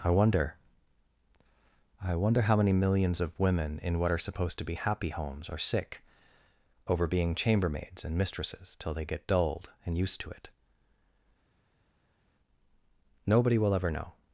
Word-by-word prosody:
I 85 - +1
wonder 95 -4 +4 1.5
I 90 -2 -1
wonder 110 +8 +3
how 110 -1 +4
many 100 -2 +4
millions 95 -2 +3
of 85 +1 -4
women 85 -5 +1
in 85 -1 -1
what 85 0 +1
are 85 - +2
supposed 90 0 -2
to - - -4
be 85 - -6
happy 100 +1 -2
homes 75 -1 -8
are - - -7
sick - - 0 0.9
over 85 -1 +1
being 85 0 0
chambermaids 90 -8 0
and 80 +2 -4
mistresses 95 -2 -2
till 80 - -5
they 80 0 -6
get - - -7
dulled 90 -6 +1 0.2
and 85 -1 -3
used 95 +1 0
to - - -8
it. - - -14 2.8
Nobody 120 +3 +5
will 105 -2 +3
ever 90 -2 0
know. 80 - -7
90 Hz, 150 wpm, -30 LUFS, 85-100 Hz, 2.8 s, Nobody